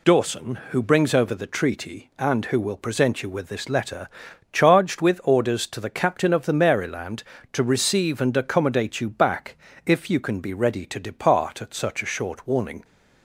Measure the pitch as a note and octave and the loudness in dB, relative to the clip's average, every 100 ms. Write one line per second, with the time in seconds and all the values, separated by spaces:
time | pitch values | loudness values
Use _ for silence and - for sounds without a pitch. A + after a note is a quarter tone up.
0 | - E3+ - - A2+ B2+ - C3 A2 D3+ | 6 4 2 -8 -8 -10 -4 -4 2 2
1 | D3+ C3+ A#2 G2 G2 - D3 G2+ E2+ F#2 | 4 2 2 -4 -6 -2 -2 -2 -10 -14
2 | - - C3+ B2 G#2+ B2+ G#2 G2 A#2+ A2 | -16 -4 -2 -2 0 -2 -2 -6 -6 0
3 | C3+ - G2+ F#2+ E2+ G2+ - C3 - E2+ | 0 0 -8 -10 -10 -10 -4 -4 -4 -12
4 | F#2+ - - - _ - D3+ F#3 F#3 - | -14 -16 -20 -20 _ 4 6 6 4 0
5 | E3+ F3+ - C3 A#2+ A#2 - - G#2+ - | 0 2 2 2 2 -2 -4 -8 -8 -2
6 | F#3 - F3+ E3+ D3+ D3+ E3+ A#2+ F2 E2+ | -4 0 0 0 0 2 4 2 0 -8
7 | F2 A2+ - - - - B2 C3 - G3+ | -10 -10 -12 -20 -8 -2 0 2 2 0
8 | F3 C3 B2+ B2+ B2+ F3+ C#3+ B2 G#2+ - | 0 0 0 0 0 0 2 0 -2 -4
9 | A2+ - C#3 E2+ - - - - - E3 | -8 0 0 0 -10 -20 -20 -8 0 0
10 | - D#3 - G2 F2+ F#2+ A#2+ G2 F2+ A2+ | 0 -2 -2 -6 -6 -2 -2 -2 -8 -10
11 | G2 - E3 G#2+ D#2 - A#2 - A2 - | -10 0 2 2 0 -8 -12 -6 -6 -6
12 | A#2 - G2 E2 - C3 F2 D2 - _ | -8 -6 -6 -8 -2 -2 -2 -10 -18 _
13 | _ _ | _ _